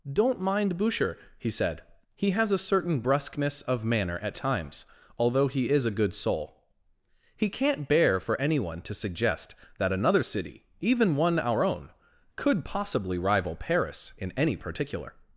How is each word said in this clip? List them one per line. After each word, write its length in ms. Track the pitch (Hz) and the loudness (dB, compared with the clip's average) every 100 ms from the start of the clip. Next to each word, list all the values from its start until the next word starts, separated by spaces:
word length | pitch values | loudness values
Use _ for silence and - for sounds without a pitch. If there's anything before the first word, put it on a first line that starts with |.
| 143 | -2
"Don't 280 | 147 240 240 | 2 2 2
mind 380 | 190 202 202 175 | 0 2 0 2
Boucher," 400 | 220 - 107 - - - | 0 2 -2 -2 -16 -6
he 120 | 117 | -4
said. 320 | - 92 76 - - _ | 0 -2 -2 -12 -20 _
"He 160 | _ 202 | _ 0
has 200 | 190 220 | 2 0
a 60 | 190 | 0
certain 440 | - 190 175 143 | 2 0 2 0
brusqueness 600 | 120 143 - - 143 - | 2 0 0 -2 -2 -2
of 240 | - 127 | -2 -2
manner 320 | 110 117 90 87 | 0 0 0 -2
at 160 | 104 | -4
times, 520 | - 135 117 73 - - - - - | -4 -2 -2 -4 -8 -8 -20 -20 0
although 300 | 120 131 139 | 2 4 2
he 220 | 135 120 | 2 2
is 160 | 143 117 | 2 2
a 40 | |
good 240 | 104 104 | 0 0
soul. 540 | - 113 82 73 _ _ _ _ _ _ _ _ _ | 0 -2 -2 -4 _ _ _ _ _ _ _ _ _
He 140 | 214 | -2
can't 380 | - 277 - 143 | 0 0 0 2
bear 320 | 156 147 95 | 4 4 2
for 200 | - - | 0 -2
anyone 420 | 143 151 87 82 | 0 0 -2 -6
to 120 | - | -8
suggest 600 | 104 104 87 113 82 - - - - | -6 -6 0 0 0 -8 -14 -20 -2
that 140 | 95 | 0
another 320 | 92 123 190 | 2 2 2
city, 440 | 120 104 82 - _ _ | 2 -4 -6 -12 _ _
even 360 | 202 247 208 143 | 0 2 2 4
one 220 | 170 165 | 2 2
our 260 | 120 113 | 0 0
own, 260 | 190 165 139 _ _ _ _ - | 0 -2 -8 _ _ _ _ -2
could 280 | 285 208 | 0 0
possibly 540 | - 202 202 123 92 90 | -2 -6 -2 -2 -2 0
rival 380 | 92 101 80 82 | 2 2 0 -6
Paris 560 | - 170 85 - - - | -2 0 0 -6 -10 -8
in 140 | 92 | -6
any 240 | - 151 95 | -2 -2 -2
particular. 580 | 87 82 147 90 - - - | -6 -6 -6 -6 -8 -16 -20